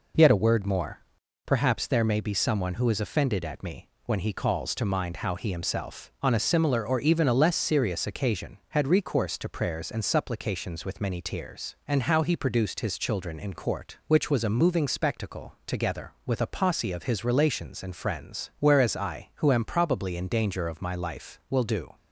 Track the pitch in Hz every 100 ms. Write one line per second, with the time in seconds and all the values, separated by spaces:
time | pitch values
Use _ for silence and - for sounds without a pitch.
0 | _ 151 151 104 110 113 98 95 80 -
1 | _ _ _ _ - 123 139 117 - 123
2 | 110 107 104 98 - 107 90 90 120 104
3 | 107 - 139 101 80 71 92 80 _ _
4 | - 104 101 98 120 87 64 - 104 95
5 | 90 82 101 87 110 87 85 85 - -
6 | - _ 135 117 - 165 160 120 104 131
7 | 151 165 147 120 165 - - 151 110 85
8 | - - 131 104 82 - _ 151 135 190
9 | - 135 90 - 107 - 98 82 - 113
10 | - 156 - 117 - 95 - 82 95 -
11 | 101 90 - 90 71 - - - - 143
12 | 120 160 147 175 135 117 107 - 110 -
13 | - 104 85 80 101 90 - 85 - -
14 | _ 156 - 135 107 113 175 165 143 -
15 | 151 - - 80 - - - 110 101 -
16 | - _ - 117 117 - 185 - 104 87
17 | - 113 120 127 156 - 71 - 92 90
18 | 110 78 69 - - _ 147 143 120 -
19 | 95 73 - - 147 123 113 170 170 113
20 | 98 87 92 113 107 92 85 82 90 90
21 | 87 - - - _ 131 113 104 71 -
22 | _